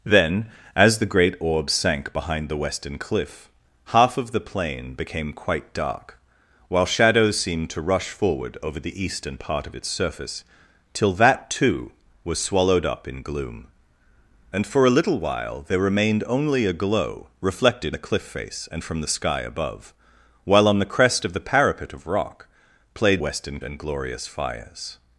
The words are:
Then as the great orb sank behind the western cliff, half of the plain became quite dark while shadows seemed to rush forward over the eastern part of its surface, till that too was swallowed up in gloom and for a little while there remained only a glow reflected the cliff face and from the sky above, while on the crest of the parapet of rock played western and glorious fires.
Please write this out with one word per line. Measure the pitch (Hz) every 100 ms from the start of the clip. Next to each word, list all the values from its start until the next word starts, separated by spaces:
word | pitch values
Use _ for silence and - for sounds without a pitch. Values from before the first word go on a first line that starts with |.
Then | - 101 80 95 110 - -
as | - 107 110
the | 98
great | 98 90 -
orb | 82 80 73
sank | - 92 73 -
behind | 78 87 78 73
the | 76
western | 73 - 71 71
cliff, | - 107 76 - - _ _ _ -
half | 117 123 135
of | 117
the | 113
plain | - 101 82 64 64
became | 65 80 82 76
quite | 71 - 80 -
dark | - 73 - - - _ _ _ _ _
while | 90 90
shadows | - 113 113 110 101
seemed | - 82 80
to | -
rush | 80 95 -
forward | - 101 69 62 -
over | 78 76
the | 85 -
eastern | 92 - 73 67
part | - 73 -
of |
its | 62 -
surface, | - 87 - 65 - _ _ _ _ _
till | - 104
that | 90 120 - -
too | - 135 71 57 _ _ _
was | 85 80
swallowed | - 95 92 90 78
up | 60 -
in | 65
gloom | 65 71 64 57 58 _ _ _ _ _ _ _ _
and | 95 104
for | 143 127
a | 127
little | 185 131
while | 76 62 57 64 76
there | 92
remained | 98 101 107 107 104
only | 127 151 135 101
a |
glow | 80 98 107 65 50 - _
reflected | 95 - 127 - 78
the | 73
cliff | - 101
face | - - 52 - -
and | 82
from | - 82
the | 76
sky | - 85 69
above, | 60 58 71 52 - _ _ _ _ _
while | - 101 104
on | 101
the | 95
crest | - 127 -
of | 101
the | 90
parapet | - 135 127 - 71
of | 67 78
rock | 98 - - - _ _ _ _
played | - 107 95
western | 73 - - 69
and | 60 73
glorious | 76 71 65 60 -
fires. | - 67 58 - - - - _